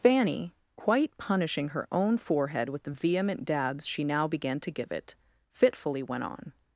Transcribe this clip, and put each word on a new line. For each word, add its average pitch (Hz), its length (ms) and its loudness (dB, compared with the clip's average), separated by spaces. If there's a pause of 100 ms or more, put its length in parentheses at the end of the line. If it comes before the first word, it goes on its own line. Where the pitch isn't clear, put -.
Fanny, 233 520 4 (240)
quite 262 400 2
punishing 160 520 0
her 143 220 -4
own 208 260 2
forehead 143 520 -2
with 143 140 -8
the 147 80 -8
vehement 180 540 -2
dabs 143 420 -2
she - 160 -4
now 147 240 2
began 147 360 -2
to - 80 -6
give 131 220 -6
it, - 220 -8 (400)
fitfully 143 500 2
went 123 200 -4
on. - 300 -10 (220)